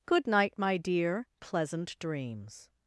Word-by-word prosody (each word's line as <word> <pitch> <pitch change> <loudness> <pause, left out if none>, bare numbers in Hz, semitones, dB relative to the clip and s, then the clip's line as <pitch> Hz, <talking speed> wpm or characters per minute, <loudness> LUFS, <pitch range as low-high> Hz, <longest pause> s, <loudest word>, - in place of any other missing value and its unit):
"Good 350 -4 +5
night, 205 -3 +4
my 195 -2 +2
dear, 180 +6 0
pleasant 165 -1 -3
dreams. 115 - -7
175 Hz, 125 wpm, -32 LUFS, 155-200 Hz, -, Good